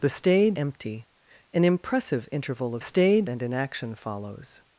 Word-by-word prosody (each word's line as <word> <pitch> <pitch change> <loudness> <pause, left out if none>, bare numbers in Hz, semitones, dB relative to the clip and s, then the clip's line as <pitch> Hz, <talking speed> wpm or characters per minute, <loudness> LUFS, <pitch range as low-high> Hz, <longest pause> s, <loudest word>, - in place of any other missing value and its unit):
The 145 - +3
stage 195 - +4
empty. 120 -6 -6 0.5
An 170 - +3
impressive 175 - +1
interval 130 -4 -5
of 115 - -5
stage 195 - +4
and 120 -5 -6
inaction 125 -2 -4
follows. 100 -1 -11
135 Hz, 140 wpm, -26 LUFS, 120-180 Hz, 0.5 s, stage